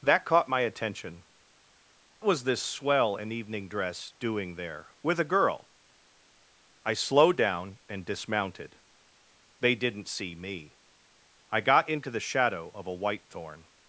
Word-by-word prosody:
That - - +5
caught 165 -3 +5
my 130 -1 +2
attention. 105 -7 -4 1.0
Was 185 - +2
this 125 -2 +1
swell 140 -7 +2
in 105 +1 -8
evening 110 -3 -7
dress 95 -3 -5
doing 105 -7 -4
there 85 -2 -9 0.2
with - - +1
a - - +3
girl? - - +2 1.2
I - - +2
slowed 155 +6 +6
down 95 +2 0
and 100 -4 -9
dismounted. 105 -2 -4 0.8
They 125 0 +5
didn't 115 -4 -3
see 90 -4 -5
me. 85 -4 -11 0.7
I - - +2
got - - +6
into 150 -3 -3
the 115 - -4
shadow 80 - +1
of 100 -2 -13
a 90 -1 -6
whitethorn. 85 -5 -6
105 Hz, 140 wpm, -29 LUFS, 90-125 Hz, 1.2 s, slowed